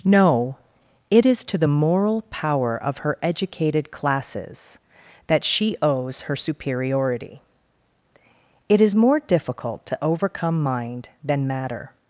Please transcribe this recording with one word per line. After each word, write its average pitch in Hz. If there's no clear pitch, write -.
No, 165
it 226
is 254
to -
the 156
moral 180
power 131
of 139
her 151
educated 156
classes -
that 156
she 214
owes 131
her 139
superiority. 131
It 208
is 208
more 226
difficult 131
to -
overcome 165
mind 123
than 139
matter. 131